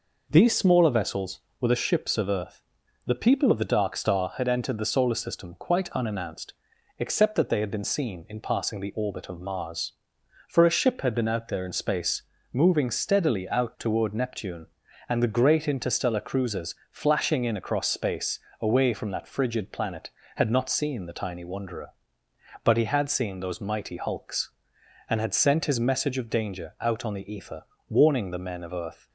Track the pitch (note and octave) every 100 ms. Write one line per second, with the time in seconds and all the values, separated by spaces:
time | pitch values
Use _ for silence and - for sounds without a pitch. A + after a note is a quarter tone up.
0 | _ _ _ C#3+ A#3 - F#3 F3 E3 A#2
1 | G2 G2 F#2+ - _ _ A#2+ B2 - E3
2 | - - G2 G2 F2+ - _ _ _ _
3 | - B2 A#3 C4+ B3+ A2 G#2+ A2 G2 -
4 | - G2 F#2 - B2+ B2 A#2+ G#2+ G#2+ C3+
5 | B2+ A2+ - - F2+ F2 - F3 F3+ C3+
6 | A#2 G2 F2 E2 - _ _ _ _ _
7 | A#2+ - G#3+ F#3+ C3+ A2 G#2 G#2 G2+ -
8 | B2 F2 E2+ G#2+ - A2 - G#2 G2 G#2+
9 | G#2 F#2 - D#2+ F#2+ F#2+ E2 E2+ - _
10 | _ _ _ _ _ - E3+ - C4 B3+
11 | C3 A2+ A2 A2+ - G2 F#2 - - F#2+
12 | E2 - _ _ _ B2 F3 D#3+ B2+ -
13 | - G3+ E3 G#2 F#2 A2+ A#2+ _ A#2 A2
14 | G#2+ G#2+ B2 - F#2+ E2+ D#2+ _ _ -
15 | - A#2+ A#2 G#2+ C3 D#3+ D3+ C3+ B2+ -
16 | B2 A2 - C3+ B2 G2+ E2 - _ -
17 | D3 D3 - C#3 A#2+ G#2 - G#2 - -
18 | G#2+ E2+ - - _ _ A2 B2+ C3 A2
19 | G#2+ F#2 - - C3 A2+ F#2+ - G#2 E2+
20 | - _ - - A2+ B2 - - D3+ B2+
21 | F2 - F#2 F2 F2 F#2+ F#2+ E2 C#2+ _
22 | _ _ _ _ - - - A#2 A2 C#3+
23 | C#3+ - A2 F#2+ F#2 F2 G2+ A2 - F2+
24 | - F#2+ - - - _ _ _ _ -
25 | - A2+ G#2+ - D3 D#3 - A#2+ A#2+ C3
26 | C#3 C3 A#2 A#2+ G#2+ F#2 E2 _ A#2 A2+
27 | A2+ G2+ F#2+ G#2 - D#2+ _ _ _ A2
28 | D3+ C#3 F#2+ F2+ F#2 F2+ E2+ F2 E2 -
29 | _